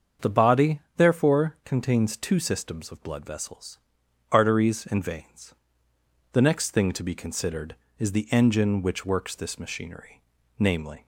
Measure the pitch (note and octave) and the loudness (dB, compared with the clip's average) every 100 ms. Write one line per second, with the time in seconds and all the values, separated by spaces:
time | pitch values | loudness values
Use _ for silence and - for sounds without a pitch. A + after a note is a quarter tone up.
0 | _ _ A2+ G#2+ A2+ B2+ D3+ D3 _ - | _ _ 0 4 4 6 2 -2 _ 4
1 | E3+ E3 D3+ C#3+ D#3 - - B2+ B2+ A#2+ | 4 4 2 4 0 -6 -4 -4 0 2
2 | G#2+ - - F#3 - F#2+ - E2 - D#2 | 0 -4 -2 -2 -2 -6 -6 -12 -12 -14
3 | E2 D2 D2 D2+ - - - - _ _ | -12 -10 -10 -12 -12 -14 -20 -20 _ _
4 | _ _ _ A2+ G#2+ A2 A2 A2 - G2+ | _ _ _ 4 4 4 2 0 -4 -4
5 | F2 D#2+ _ - - _ _ _ _ _ | -4 -10 _ -20 -20 _ _ _ _ _
6 | _ _ _ B2 C#3 E3 - - F#2+ - | _ _ _ 2 2 0 -2 0 0 -2
7 | F2 E2+ E2+ - F2+ D#2+ D#2+ - _ _ | -6 -8 -10 -6 -6 -6 -10 -16 _ _
8 | G#2+ G#2 G#2+ A#2+ A#2+ G#2+ G#2 G2+ F2+ - | -2 -2 0 4 4 4 0 0 -2 -4
9 | F#2+ F#2+ - - E2 - E2+ - E2+ E2+ | -4 -4 -4 -10 -10 -10 -12 -12 -12 -16
10 | - _ _ _ _ - G2+ E2+ D2+ D2 | -20 _ _ _ _ -2 0 0 -6 -14